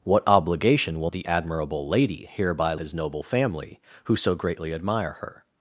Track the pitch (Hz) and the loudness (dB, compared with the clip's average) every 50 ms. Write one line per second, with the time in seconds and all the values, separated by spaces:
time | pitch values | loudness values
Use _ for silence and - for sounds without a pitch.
0 | _ 90 95 104 - - 101 98 82 85 87 76 101 113 143 143 - 82 80 80 | _ 2 2 4 6 6 6 6 6 4 -2 2 4 4 4 4 2 -2 -4 -2
1 | 80 85 - 92 - 85 85 85 82 82 82 80 76 71 76 73 71 71 90 120 | -4 -4 -4 -6 -4 -2 -2 -2 0 -2 -4 -4 -4 -2 -4 -6 -2 0 2 2
2 | 143 107 82 - - - - - 98 90 82 76 80 82 80 78 80 76 87 82 | 2 2 0 -8 -12 -14 -4 -2 0 0 0 0 0 -2 -2 -4 -6 -6 -4 -4
3 | 80 76 73 76 - - - 123 135 120 85 76 71 - - _ _ _ - - | -4 -4 -4 -8 -6 -2 0 0 0 0 -2 -6 -10 -12 -16 _ _ _ -20 -14
4 | _ - 113 101 - 104 90 85 - 90 82 80 82 80 80 80 85 101 110 113 | _ 0 0 2 2 0 0 0 -2 -4 -4 -4 -6 -6 -6 -4 -2 -2 -2 -2
5 | 95 73 - - - - - - _ _ _ _ | -2 -4 -6 -10 -14 -14 -14 -18 _ _ _ _